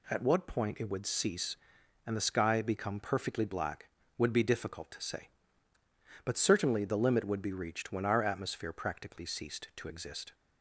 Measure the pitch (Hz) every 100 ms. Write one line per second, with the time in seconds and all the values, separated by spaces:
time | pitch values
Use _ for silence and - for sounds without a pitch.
0 | - 110 123 180 - - 107 - 110 95
1 | 104 - 107 87 - - - - _ _
2 | - 110 - - 110 110 107 107 104 101
3 | - 131 - - 107 92 76 73 - _
4 | _ - 117 117 117 120 - - 80 -
5 | - - - _ _ _ _ _ _ _
6 | - - - - - 196 147 110 101 104
7 | 127 117 101 101 98 95 85 - - 95
8 | 101 113 107 95 95 - 82 - 104 101
9 | - - 85 - 76 - - - - 80
10 | 71 - - _ _ _